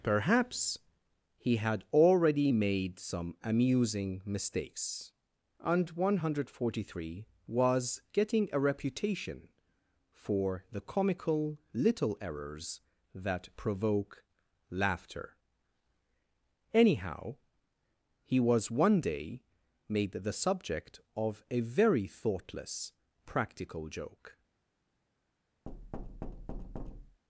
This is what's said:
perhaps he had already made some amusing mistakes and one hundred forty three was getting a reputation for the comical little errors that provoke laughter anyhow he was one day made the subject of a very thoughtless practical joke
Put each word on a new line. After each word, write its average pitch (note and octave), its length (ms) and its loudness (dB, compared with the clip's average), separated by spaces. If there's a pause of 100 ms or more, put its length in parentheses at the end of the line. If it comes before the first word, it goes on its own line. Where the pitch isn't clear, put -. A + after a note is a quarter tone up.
perhaps D#3+ 760 2 (580)
he A#2+ 200 2
had A2 260 -2 (100)
already D#3 580 6
made G2 500 2
some E2+ 420 -6
amusing A2 800 2
mistakes - 880 -6 (480)
and E3+ 300 0
one F#3 280 0
hundred D3 360 -2
forty A2+ 400 -2
three E2+ 380 -8 (200)
was B2+ 540 0 (100)
getting G#3+ 400 0
a C#3+ 80 0
reputation C#3 880 -2 (640)
for G2 600 -2
the G#2 100 -6
comical D#3+ 760 0 (140)
little C#3 480 0
errors D2+ 640 -8 (320)
that F#2 420 -6
provoke G#2 680 -2 (440)
laughter - 680 -4 (1400)
anyhow A#2 640 2 (840)
he B2+ 200 2
was A#2 280 4
one F3 300 4
day E2 440 -4 (440)
made G#2 240 0
the G2 220 -4
subject - 680 -4 (160)
of A2 340 -4
a B2 120 0
very B2+ 440 2
thoughtless - 840 -6 (340)
practical F2 640 -6
joke - 500 -12 (3000)